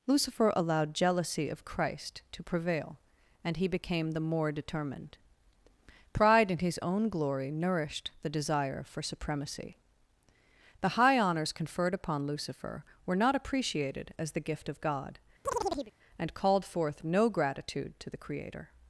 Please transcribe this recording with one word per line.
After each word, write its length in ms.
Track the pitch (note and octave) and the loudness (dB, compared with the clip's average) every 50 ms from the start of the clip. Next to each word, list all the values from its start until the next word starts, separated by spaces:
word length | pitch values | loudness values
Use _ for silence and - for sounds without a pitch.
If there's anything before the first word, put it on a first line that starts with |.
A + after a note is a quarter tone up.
| _ | _
Lucifer 440 | - C4+ C#4+ - C4 - - A3+ G#3+ - | 4 4 4 4 0 2 4 4 4 4
allowed 400 | - E3+ E3 D#3+ D#3 D#3 D3+ D3+ | 2 2 2 2 2 2 0 2
jealousy 520 | - F3+ F3+ F#3 F3 E3 - - - D3+ | 2 2 4 4 2 0 -2 -2 -2 -2
of 180 | C3+ - - - | -2 -4 -8 -10
Christ 580 | - - - D#3+ C3+ - D3 - - _ - _ _ | -10 -4 -2 -2 -2 -2 -6 -12 -12 _ -14 _ _
to 100 | - - | -16 -14
prevail, 560 | F3 - F3+ E3+ E3 F3+ E3+ D3+ C#3 D#3+ D#3 - _ _ _ _ _ _ _ _ - | -6 -2 -2 0 0 0 0 0 -2 -6 -12 -18 _ _ _ _ _ _ _ _ -4
and 140 | E3+ E3 | -4 0
he 100 | D#3 F#3+ | 0 0
became 440 | F3+ F3 F3 - - F3 E3 D#3+ D#3+ | 0 0 -2 -2 -2 0 0 0 0
the 80 | D#3+ D#3+ | 0 0
more 320 | D#3+ D#3+ D#3+ D#3+ D#3 D3+ | 0 0 2 2 0 0
determined. 680 | D3 D3+ - - - D#3 D3 C#3+ B2 E3 - D3+ - _ _ _ _ _ _ _ _ _ _ - _ _ _ - - - - _ | -2 -4 -6 -4 -4 -4 -4 -4 -6 -8 -12 -16 -18 _ _ _ _ _ _ _ _ _ _ -20 _ _ _ -20 -20 -20 -20 _
Pride 380 | _ - G#3+ G#3+ A3 A3+ A3 F#3+ | _ 6 8 8 8 8 6 4
in 80 | F3+ D3 | 2 0
his 200 | F3+ F3 D#3+ - | 0 0 0 -2
own 280 | - F3 F#3 G#3 A3+ A3 | -2 0 0 2 0 0
glory 420 | F#3 E3 D3+ C#3 C#3 C3+ C3+ C3+ | 0 0 0 2 0 0 -2 -2
nourished 640 | D3+ D#3 E3+ F#3 F#3 E3 D3+ D3+ - - _ - - - | -2 0 0 2 2 0 0 -2 -6 -10 _ -12 -16 -6
the 60 | - D#3+ | -6 -2
desire 560 | D3 D#3 C#3+ - D#3 D3 C#3 C3+ C3+ - C#3+ | -2 -2 0 2 0 0 0 0 -4 -6 -8
for 180 | - - - | -8 -10 -8
supremacy. 760 | D3+ - - - - - D3+ C#3+ C3+ - - - - - - _ _ _ _ _ _ _ _ _ _ _ _ _ _ _ _ _ - - _ - | -8 -8 -8 -6 -4 -4 -4 -4 -4 -6 -8 -10 -12 -12 -14 _ _ _ _ _ _ _ _ _ _ _ _ _ _ _ _ _ -20 -20 _ -2
The 140 | - F#3 - | -2 0 4
high 240 | A3 A#3+ C4+ C4+ B3+ | 6 6 6 8 6
honors 320 | G#3+ F3+ E3+ D#3+ D#3 - | 4 4 2 0 -2 -2
conferred 440 | - - E3 - - - F3 F3+ F#3+ | -4 -6 -6 -4 -2 0 0 0 0
upon 320 | F#3+ - - D#3 C#3+ C#3+ | -2 -2 -2 -2 -2 -2
Lucifer 580 | C#3+ D3 D3 - - C3 - - - - D3 - - - _ - | -2 -4 -4 -6 -10 -10 -10 -10 -10 -10 -10 -12 -18 -20 _ -4
were 120 | - F3+ | 0 2
not 180 | F#3 A3 C4 C4+ | 4 4 4 2
appreciated 800 | C4 - - - C4 A#3+ - - D#3 C#3+ C3+ C3+ - C#3 - - | 2 -2 -2 -2 -2 -2 0 -2 0 -2 -2 -4 -6 -10 -10 -6
as 140 | - D#3+ D3+ | -6 -6 -4
the 100 | - E3+ | -4 -4
gift 280 | D3+ - D#3 - - - | -4 -4 -6 -4 -6 -8
of 120 | C#3+ - | -8 -4
God, 380 | - D#3 C#3+ C3 C#3+ - - - _ _ _ _ _ - B4 - G4+ G4 E4+ C#4 B3+ G#3+ _ _ _ _ - - | -2 -2 -2 -2 -6 -10 -14 -16 _ _ _ _ _ -2 -2 0 0 -2 -2 -4 -6 -10 _ _ _ _ -8 -6
and 160 | E3 D#3 - | -6 -6 -4
called 280 | - - G3 G3 G3 F#3 | 0 2 4 4 4 2
forth 400 | - - F3 D#3+ D3 D3 - - | -2 -2 -2 -2 -2 -2 -4 -4
no 260 | D#3+ E3+ G3 A3+ A#3+ | 0 2 4 4 4
gratitude 640 | G3 F3 D3+ C#3 C3+ - D3+ - - C#3 B2+ - - _ | 4 2 0 0 -2 -6 -10 -8 -6 -6 -6 -8 -12 _
to 120 | - - | -12 -12
the 60 | - | -12
Creator. 540 | - - - D3 C#3+ - G2 - - D#3 - _ - - | -12 -10 -8 -8 -8 -8 -10 -12 -12 -14 -16 _ -20 -20